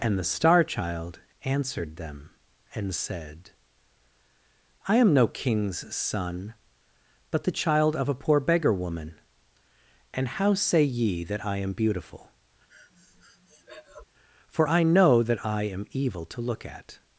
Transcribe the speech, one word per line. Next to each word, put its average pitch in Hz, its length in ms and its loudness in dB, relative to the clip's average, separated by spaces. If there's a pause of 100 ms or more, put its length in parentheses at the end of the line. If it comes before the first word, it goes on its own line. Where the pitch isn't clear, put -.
And 107 140 2
the 92 60 -2
Star 170 400 4
Child 85 560 -4 (240)
answered 131 540 -4
them 76 320 -10 (440)
and 98 220 -4
said, 82 560 -10 (1400)
'I 208 80 2
am 233 180 6
no 127 140 6
king's 107 680 -2
son, 92 600 -6 (800)
but - 120 -2
the 180 80 0
child 156 440 2
of 131 120 0
a 139 60 0
poor 147 240 2
beggar 151 340 2
woman. 85 440 -4 (1000)
And 131 140 -2
how 202 260 0
say 165 300 2
ye 113 400 0
that 101 200 -6
I 98 140 -2
am 98 140 -2
beautiful, 95 600 -4 (2250)
for 151 200 0
I 165 160 2
know 165 400 6
that 113 220 -2
I 107 200 0
am 98 260 -4
evil 113 360 -4
to - 140 -10
look 117 240 -6
at? - 340 -16 (200)